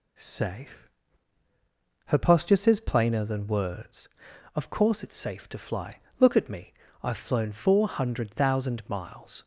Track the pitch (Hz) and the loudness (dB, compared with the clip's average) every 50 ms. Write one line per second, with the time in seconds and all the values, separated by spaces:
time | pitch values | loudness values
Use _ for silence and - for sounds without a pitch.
0 | _ _ _ _ - - - - 113 92 92 113 139 - - - - _ _ _ | _ _ _ _ -12 -12 -4 -4 -4 -4 -4 -10 -14 -18 -20 -20 -20 _ _ _
1 | _ _ _ _ _ _ _ _ _ _ _ _ _ _ _ _ _ _ _ _ | _ _ _ _ _ _ _ _ _ _ _ _ _ _ _ _ _ _ _ _
2 | _ - - 139 - - 170 160 - - 202 185 - 226 226 196 - - - 120 | _ -2 -2 2 6 6 4 4 6 2 2 4 4 2 2 2 0 0 2 2
3 | 113 117 117 110 107 107 110 101 101 104 107 104 95 90 87 - - - - - | 2 2 2 0 -2 -2 -4 -6 -2 0 0 0 0 -2 -4 -8 -12 -16 -18 -20
4 | - - _ _ - - - - - - _ 156 - - - - 208 226 214 - | -20 -20 _ _ -20 -20 -20 -20 -20 -8 _ -6 -6 -6 0 2 2 2 2 -2
5 | - - - - - 110 98 92 - - - 107 - - 113 101 87 101 - - | -4 -6 -6 -4 -4 -4 -6 -8 -12 -12 -12 -12 -8 -6 -6 -6 -6 -8 -12 -16
6 | _ _ _ _ 254 247 - 240 - - 107 87 - - _ _ - _ _ _ | _ _ _ _ 4 6 6 2 0 0 -10 -10 -10 -16 _ _ -20 _ _ _
7 | - 123 113 - - - 131 117 110 107 104 - - 190 196 202 214 202 - - | -6 -4 -4 -6 -2 -2 0 0 0 -2 -6 0 2 4 4 4 2 0 0 -2
8 | 135 123 120 127 117 107 - - 139 135 135 135 127 131 120 113 - - 107 95 | -2 -2 -2 -4 -6 -6 -2 0 2 2 2 0 0 -2 -4 -4 -4 -6 -6 -6
9 | 87 - - - - - - - - | -6 -8 -14 -18 -16 -16 -16 -16 -14